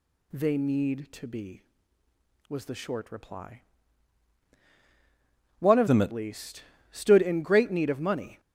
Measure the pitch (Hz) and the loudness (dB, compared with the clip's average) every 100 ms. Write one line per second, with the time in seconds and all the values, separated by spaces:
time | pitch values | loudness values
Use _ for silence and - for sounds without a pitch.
0 | _ _ _ 139 151 143 139 139 139 135 | _ _ _ -6 -2 -2 -2 -2 -2 -4
1 | 147 - 127 117 98 90 _ _ _ _ | -10 -16 -12 -12 -12 -16 _ _ _ _
2 | _ _ _ _ _ 143 - 123 - 120 | _ _ _ _ _ -10 -8 -12 -8 -8
3 | - 113 - 98 101 117 _ _ _ _ | -8 -16 -14 -14 -14 -18 _ _ _ _
4 | _ _ _ _ _ _ _ _ _ _ | _ _ _ _ _ _ _ _ _ _
5 | _ _ _ _ _ _ 185 233 220 117 | _ _ _ _ _ _ 4 4 6 4
6 | 98 117 107 - - - - _ _ - | 4 -2 -8 -12 -16 -18 -20 _ _ -8
7 | - 196 180 170 160 208 233 180 147 139 | 6 6 6 -2 2 2 2 -2 -2 -2
8 | 175 170 92 - _ | -4 -4 -8 -18 _